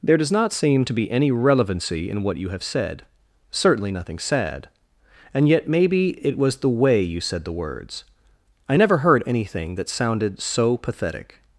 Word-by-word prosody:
There 160 +1 +5
does 155 +1 -1
not 215 0 +2
seem 140 -7 +3
to 125 - -4
be 115 -2 -2
any 135 +4 +2
relevancy 110 - +1
in 100 0 -5
what 100 -3 -3
you 95 +1 -6
have 95 0 -8
said, - - -4 0.5
certainly 100 -1 +2
nothing 90 -3 -8
sad; - - -3 0.6
and 140 +2 +3
yet 160 0 +3
maybe 185 +2 +2
it 140 -1 -1
was 135 -1 +1
the 135 0 0
way 125 -4 +3
you 85 -1 -5
said 85 -3 -4
the - - -7
words 85 +1 -9 0.6
I 135 - +2
never 200 -5 +5
heard 125 - +5
anything 95 -8 -4
that - - -6
sounded 110 -4 -2
so 120 +1 +1
pathetic. - - -8
120 Hz, 180 wpm, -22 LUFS, 95-140 Hz, 0.6 s, There